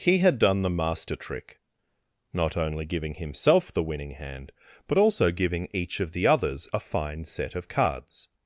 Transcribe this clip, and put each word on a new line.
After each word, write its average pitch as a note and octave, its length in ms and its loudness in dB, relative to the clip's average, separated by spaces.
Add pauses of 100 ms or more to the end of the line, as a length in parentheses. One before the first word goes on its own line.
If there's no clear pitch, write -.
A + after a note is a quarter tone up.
He F3+ 140 4
had E3+ 220 4
done G2 240 4
the F#2 80 2
master E2 440 0
trick, - 460 -10 (720)
not E2 240 0
only D#2 300 -2
giving D#2 300 -4
himself D#3 540 2
the E2+ 140 -2
winning D2 280 -6
hand C#2 420 -12 (340)
but D3+ 100 2
also G3+ 320 4
giving F2 440 -2
each F2+ 260 -4
of E2 140 -4
the F2+ 120 0
others D#2+ 460 0
a G#2+ 80 -2
fine D2+ 460 -4
set - 300 -6
of F2 120 -6
cards. - 640 -2 (160)